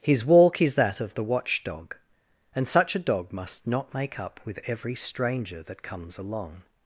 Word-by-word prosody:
His 140 -6 +2
walk 175 +3 +8
is 145 -5 +3
that 110 -8 +2
of 110 -2 -7
the 110 - -4
watch 125 +3 -1
dog, - - -10 0.6
and 130 -1 -1
such 175 +6 +4
a - - 0
dog 90 - -2
must 95 +3 -9
not 130 +3 -3
make 135 +1 -6
up - - -10
with 110 -3 -10
every 120 0 -6
stranger 120 -8 -3
that - - -15
comes 85 -1 -11
along. 95 -3 -9
120 Hz, 195 wpm, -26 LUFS, 100-135 Hz, 0.6 s, walk